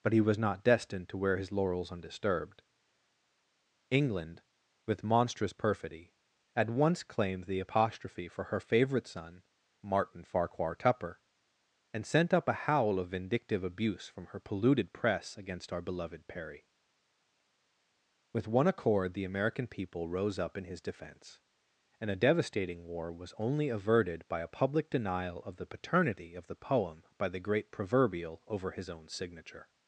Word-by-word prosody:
But 110 Hz, -, +2 dB
he 110 Hz, -, +8 dB
was 110 Hz, -1 st, +4 dB
not 100 Hz, -3 st, 0 dB
destined 100 Hz, -7 st, +4 dB
to -, -, -7 dB
wear 95 Hz, -1 st, +2 dB
his 95 Hz, +1 st, -6 dB
laurels 90 Hz, -3 st, -1 dB
undisturbed: 85 Hz, -2 st, -3 dB, 1.3 s
England, 100 Hz, -, +1 dB, 0.5 s
with -, -, -1 dB
monstrous 115 Hz, +2 st, +3 dB
perfidy, 85 Hz, +1 st, -3 dB, 0.4 s
at 110 Hz, 0 st, +2 dB
once 155 Hz, +6 st, +4 dB
claimed 95 Hz, -8 st, -2 dB
the 95 Hz, 0 st, -3 dB
"Apostrophe" 110 Hz, -3 st, 0 dB
for -, -, -7 dB
her -, -, -2 dB
favorite 125 Hz, +1 st, +3 dB
son, 85 Hz, +1 st, -13 dB, 0.4 s
Martin 100 Hz, -3 st, -1 dB
Farquhar -, -, -1 dB
Tupper, -, -, +1 dB, 0.7 s
and 110 Hz, -1 st, -4 dB
sent 170 Hz, +4 st, +4 dB
up 175 Hz, -, +5 dB
a -, -, 0 dB
howl 110 Hz, -10 st, +4 dB
of 90 Hz, -1 st, -4 dB
vindictive 95 Hz, +3 st, -2 dB
abuse 95 Hz, +2 st, -3 dB
from -, -, -14 dB
her -, -, -11 dB
polluted 120 Hz, +8 st, +2 dB
press -, -, 0 dB
against 95 Hz, -3 st, -10 dB
our 90 Hz, -1 st, -4 dB
beloved 85 Hz, -3 st, -7 dB
Perry. -, -, -11 dB, 1.7 s
With 115 Hz, -1 st, -3 dB
one 125 Hz, +10 st, +5 dB
accord, 100 Hz, -, +2 dB
the 100 Hz, 0 st, -4 dB
American 105 Hz, +7 st, -1 dB
people 95 Hz, -5 st, -7 dB
rose 95 Hz, +3 st, -1 dB
up -, -, -3 dB
in -, -, -6 dB
his -, -, -11 dB
defense, -, -, -12 dB, 0.6 s
and 110 Hz, -2 st, -3 dB
a 100 Hz, -, -1 dB
devastating 95 Hz, -, +2 dB
war 85 Hz, 0 st, -7 dB
was 90 Hz, +2 st, -14 dB
only 140 Hz, +7 st, 0 dB
averted 105 Hz, -6 st, +2 dB
by 85 Hz, -, -2 dB
a 85 Hz, -, -10 dB
public 150 Hz, +4 st, +1 dB
denial 90 Hz, -8 st, -2 dB
of -, -, -12 dB
the -, -, -9 dB
paternity 85 Hz, 0 st, 0 dB
of 90 Hz, -1 st, -13 dB
the -, -, -9 dB
poem 80 Hz, 0 st, -1 dB
by -, -, 0 dB
the 90 Hz, +1 st, -7 dB
great 105 Hz, +3 st, -1 dB
Proverbial 95 Hz, -7 st, +1 dB
over 95 Hz, -4 st, -4 dB
his 95 Hz, -1 st, -9 dB
own 80 Hz, -3 st, -12 dB
signature. 85 Hz, -2 st, -10 dB
95 Hz, 155 wpm, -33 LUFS, 90-115 Hz, 1.7 s, he